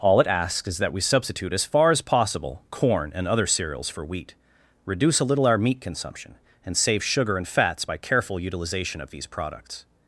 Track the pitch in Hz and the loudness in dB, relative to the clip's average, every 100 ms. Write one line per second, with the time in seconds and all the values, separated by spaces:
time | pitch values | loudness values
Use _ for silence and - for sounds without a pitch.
0 | 98 101 92 92 87 - - 87 95 90 | 8 6 6 2 -2 -4 -6 -2 -2 -2
1 | - 135 - - 92 92 - 147 165 156 | 2 0 0 -6 -4 -4 0 4 4 2
2 | - 127 107 - 73 64 _ - 135 92 | 2 2 2 -2 -8 -10 _ 0 2 2
3 | 76 87 92 113 95 - 82 69 - - | -2 -4 -2 0 2 0 -2 -6 -8 -10
4 | 78 90 - _ _ _ _ _ - 92 | -8 -8 -10 _ _ _ _ _ -8 0
5 | 156 151 131 139 131 110 117 127 - 82 | 2 2 2 4 4 4 2 0 -6 -10
6 | - - - - _ _ - - - 107 | -10 -12 -18 -20 _ _ -4 0 2 2
7 | - - 113 95 90 - 95 80 - 80 | 0 0 0 -2 0 2 2 0 -8 -8
8 | - 127 - 92 90 90 85 92 87 80 | 0 0 0 -6 -4 -4 -4 -4 -6 -8
9 | 71 73 - - 78 - - - _ _ | -12 -12 -10 -8 -8 -8 -14 -18 _ _